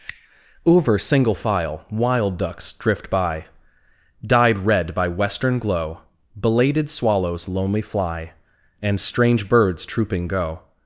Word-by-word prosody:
Over 165 - +5
single 130 -7 +4
file 85 -8 -3
wild 110 -4 0
ducks - - -5
drift - - -2
by. 85 -5 -2 0.8
Dyed 120 -4 +4
red 95 -3 +1
by 90 -1 0
western 100 +8 -1
glow. 85 -8 -4 0.4
Belated 130 +8 +2
swallows 95 - 0
lonely 95 +3 -2
fly, 85 -6 -5 0.5
And 100 -1 -1
strange 120 +1 +2
birds 100 -9 +3
trooping 100 -6 -3
go. 85 -3 -4
100 Hz, 115 wpm, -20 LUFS, 90-120 Hz, 0.8 s, Over